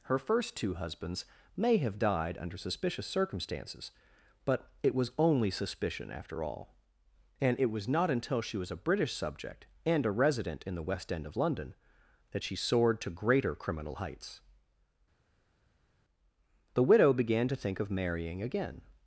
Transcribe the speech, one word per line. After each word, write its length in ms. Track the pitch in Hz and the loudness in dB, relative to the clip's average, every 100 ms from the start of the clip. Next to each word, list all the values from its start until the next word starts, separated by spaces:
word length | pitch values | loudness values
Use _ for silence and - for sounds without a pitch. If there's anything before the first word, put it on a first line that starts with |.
Her 140 | - 131 | 0 -2
first 380 | - 226 233 | 2 0 0
two 200 | - 104 | -4 -2
husbands 500 | 87 85 - 87 90 - - - | -2 -6 -6 -6 -6 -10 -20 -14
may 220 | - 233 220 | -2 2 4
have 220 | 127 98 | 2 2
died 380 | 110 90 82 85 | 2 2 0 -4
under 200 | 87 92 | -6 -6
suspicious 500 | - - - - - | -6 -2 -2 -4 -4
circumstances, 840 | 185 190 92 - 80 - - - _ _ - _ _ | -2 -2 -2 -6 -6 -8 -14 -16 _ _ -20 _ _
but 240 | - 127 - - | -2 -2 -2 0
it 140 | 131 | 2
was 160 | 123 120 - | 2 0 4
only 340 | 165 139 104 | 4 6 2
suspicion 600 | - 98 - 92 - 52 | 0 -4 -2 -4 -4 -8
after 320 | 64 - 78 | -10 -8 -6
all, 320 | 78 55 50 _ _ _ _ _ _ _ | -4 -6 -12 _ _ _ _ _ _ _
and 200 | 131 120 | 0 2
it 100 | 123 | 0
was 180 | 107 101 | 0 0
not 220 | 151 180 | 0 2
until 320 | 123 - 123 | 0 0 -2
she 160 | - 101 | -2 -4
was 140 | 90 | -4
a 140 | 82 | -4
British 280 | - 208 151 | 0 0 0
subject 540 | - 78 71 - - - _ | -2 -6 -6 -12 -12 -20 _
and 200 | 160 165 | 0 2
a 60 | 113 | 2
resident 520 | 101 143 127 87 76 - | 4 2 2 -4 -6 -6
in 100 | 87 | -4
the 80 | |
West 280 | 80 92 - | -2 -4 -4
End 140 | 85 78 | -6 -4
of 120 | 104 | 0
London 360 | 165 123 67 - _ _ _ _ _ | 0 0 -6 -14 _ _ _ _ _
that 120 | 101 | -6
she 120 | - 95 | -4 -6
soared 460 | - 120 117 110 | 2 4 4 2
to 80 | - | -4
greater 460 | 87 107 135 104 71 | -4 2 2 2 -2
criminal 400 | - 80 76 67 | -4 -4 -6 -6
heights. 460 | 87 - - - - _ _ _ _ _ _ _ _ _ _ _ _ _ _ _ _ _ _ _ _ _ _ | -8 -8 -16 -18 -20 _ _ _ _ _ _ _ _ _ _ _ _ _ _ _ _ _ _ _ _ _ _
The 100 | - | 2
widow 300 | 135 226 151 | 6 8 8
began 340 | 127 113 113 127 | 6 2 2 2
to 80 | |
think 240 | 135 101 95 | 0 -2 -2
of 120 | 98 | -2
marrying 500 | 95 90 85 82 90 | -2 0 -2 -4 -4
again. 400 | 117 202 120 71 - - | -4 -4 -6 -10 -18 -20